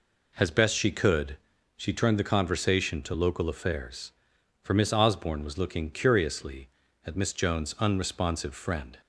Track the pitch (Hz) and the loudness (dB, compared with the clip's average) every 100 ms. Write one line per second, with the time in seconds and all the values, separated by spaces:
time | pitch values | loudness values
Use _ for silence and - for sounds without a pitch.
0 | _ _ _ - 92 - 110 - 104 - | _ _ _ 0 2 4 2 2 -2 2
1 | 107 78 71 71 _ _ _ _ - - | 2 2 0 -10 _ _ _ _ -6 0
2 | 117 104 95 104 90 85 - 92 - 78 | 2 2 2 0 2 0 2 2 0 -6
3 | - 82 90 87 82 - 95 76 64 - | -6 0 0 0 -4 -4 -4 -4 -8 -14
4 | - _ _ _ _ _ - 98 104 107 | -16 _ _ _ _ _ 0 2 4 6
5 | 113 92 85 76 73 73 87 85 78 - | 4 4 -4 -4 -6 -4 -4 -2 -6 0
6 | 131 110 76 - 71 67 65 _ _ _ | 4 4 2 -4 -10 -14 -18 _ _ _
7 | - 82 98 - 90 82 76 - 107 98 | -8 -4 -4 0 0 0 -2 -2 0 0
8 | 90 - 87 82 73 - - 82 67 - | -2 -2 -2 0 -6 -8 -4 -4 -6 -16